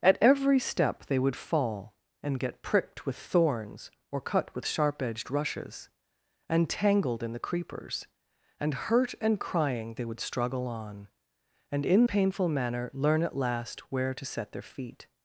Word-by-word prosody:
At 190 +1 +8
every 275 +3 +7
step 170 - 0
they 135 -2 +1
would 135 0 +2
fall, 110 - -2 0.3
and 140 -3 -1
get 125 -1 -4
pricked - - 0
with - - -2
thorns 140 -12 0 0.2
or - - -2
cut - - -1
with - - -4
sharp 150 -2 +1
edged 115 -3 -3
rushes, 145 +2 -3 0.6
and 165 -1 +3
tangled 200 - +2
in 115 0 -4
the 120 - -6
creepers, 175 +5 -5 0.5
and 150 0 0
hurt 240 - +2
and 220 -2 +2
crying 125 -9 -1
they 120 - -4
would 115 0 -7
struggle 125 +1 -2
on, 105 -4 -8 0.6
and 145 0 -1
in 205 +7 +7
painful 195 -5 +3
manner 125 -5 -1
learn 150 +4 +3
at 170 - -2
last 120 -3 -3
where 130 0 0
to 135 - -9
set 120 -5 -5
their - - -7
feet. 125 -3 -11
135 Hz, 165 wpm, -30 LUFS, 120-175 Hz, 0.6 s, At